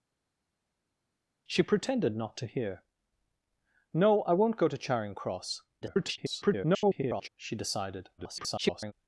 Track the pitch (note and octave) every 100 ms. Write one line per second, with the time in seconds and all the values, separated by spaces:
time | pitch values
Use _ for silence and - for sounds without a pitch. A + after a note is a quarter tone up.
0 | _ _ _ _ _ _ _ _ _ _
1 | _ _ _ _ - - D#3+ G#3 - C4
2 | C#3+ A2 A2 - A2+ C#3 G#2+ F#2 _ _
3 | _ _ _ _ _ _ _ _ _ D#3+
4 | G#3 G#3 F3+ F3 A3+ A3 E3 C#3+ - A#2+
5 | G#2 F#2+ - F#2 - - _ _ - G3
6 | - - - - - A2 D3 F#3+ G3+ -
7 | C3+ G#2+ - _ - A2 G2+ A2 G2 F#2+
8 | - _ F2+ - - G#2+ - G3+ G#2+ -